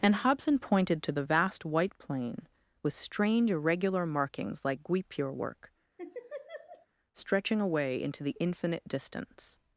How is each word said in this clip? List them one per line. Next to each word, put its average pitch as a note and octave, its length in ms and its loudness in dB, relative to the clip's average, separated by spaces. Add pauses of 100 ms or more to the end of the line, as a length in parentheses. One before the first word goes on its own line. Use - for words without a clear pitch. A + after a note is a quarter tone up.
And G3+ 140 6
Hobson C#4 420 2
pointed F#3 460 2
to - 80 -2
the C#3+ 120 -2
vast D#3 440 2
white D#3+ 340 0
plain, B2+ 480 -6 (360)
with D3 100 0
strange A3 580 2
irregular F3+ 540 2
markings - 580 -2
like C3+ 200 -2
guipure D#3 500 -2
work, - 400 -8 (1400)
stretching - 460 0
away D3 420 0
into C#3+ 220 -4
the C#3+ 160 -2
infinite E3+ 480 -2
distance. - 720 -8 (180)